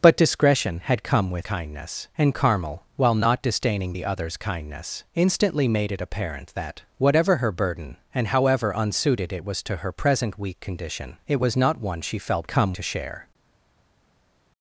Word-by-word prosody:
But 170 -2 +10
discretion 140 - +4
had 120 -4 +1
come 95 - +2
with 90 +1 -6
kindness, 80 -6 -7
and 145 -3 +4
Carmel, 90 - 0
while 120 -4 +4
not 115 +4 +3
disdaining 105 -7 0
the 90 0 -7
other's 85 -4 -3
kindness, 80 -6 -7
instantly 175 -4 +3
made 105 -3 +1
it 95 -2 -4
apparent 85 -8 -6
that, - - -7 0.2
whatever 160 +7 +5
her 120 -5 0
burden, 85 - -4 0.2
and 120 -3 0
however 130 -3 +3
unsuited 110 - +1
it 90 0 -7
was 100 -2 -3
to 105 - -4
her 90 +2 -6
present 120 -3 +1
weak 100 -3 -7
condition, 85 -4 -8
it 140 -3 +1
was 125 -2 +1
not 130 +3 +3
one 90 -6 -5
she - - -3
felt - - -2
come 95 - +2
to 95 +2 -8
share. 80 - -6
105 Hz, 170 wpm, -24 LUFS, 90-130 Hz, 0.2 s, But